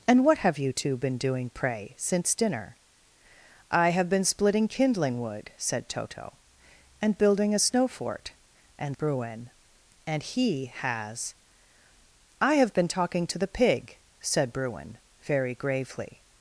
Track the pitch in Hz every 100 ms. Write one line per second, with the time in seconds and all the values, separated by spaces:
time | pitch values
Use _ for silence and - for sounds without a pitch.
0 | - 254 277 311 190 147 139 - 147 127
1 | 135 127 135 127 123 - 135 110 98 -
2 | - 180 - - 226 127 98 - _ _
3 | _ _ - - - - _ 170 170 175
4 | 180 190 190 - 208 208 220 - 262 208
5 | 143 120 117 104 - - - 123 - 120
6 | 107 - - _ _ _ - - - _
7 | 214 202 208 196 208 208 - 247 254 -
8 | 120 104 - - _ _ _ - 143 135
9 | 151 135 117 113 120 _ _ _ _ _
10 | - 156 - 247 254 139 127 - 135 117
11 | 107 120 - - _ _ _ _ _ _
12 | _ _ _ _ 254 302 233 - 175 190
13 | 175 175 175 175 190 - 240 127 - -
14 | _ _ - 165 131 131 131 95 71 113
15 | _ _ - 143 127 120 139 131 127 -
16 | 104 - _ _